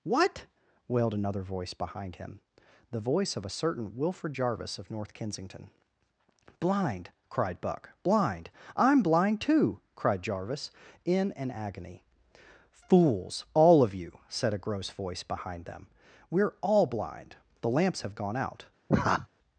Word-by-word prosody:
"What?" 360 +3 +2 0.4
wailed 120 -2 +1
another 100 -1 -3
voice 95 -1 -7
behind 90 +1 -8
him, - - -14 0.5
the 115 - -5
voice 140 - 0
of - - -7
a - - -7
certain 120 - -3
Wilfred 160 +1 -3
Jarvis 125 -6 -3
of 100 +2 -13
North 105 -2 -8
Kensington. 100 -4 -10 0.9
"Blind!" 175 - -1 0.2
cried - - -2
Buck; - - -6
"blind!" 175 - +2 0.3
"I'm 265 0 +7
blind 185 +6 +4
too!" 310 +2 +3 0.2
cried 95 -4 +1
Jarvis, 110 +11 -5 0.3
in 190 +3 +1
an 135 -2 -6
agony. 95 -6 -10 0.7
"Fools, 155 - +3
all 155 -2 +10
of 105 -5 +3
you," 90 -3 -11
said 105 - -1
a 100 - -7
gross 100 -3 -4
voice 90 -3 -7
behind 85 -1 -8
them; - - -14 0.4
"we're 200 +5 +2
all 200 -1 +5
blind. 115 -4 -7 0.3
The 115 - 0
lamps 175 +7 +2
have 100 - -8
gone 100 -2 -5
out." - - -5
115 Hz, 140 wpm, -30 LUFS, -, 0.9 s, all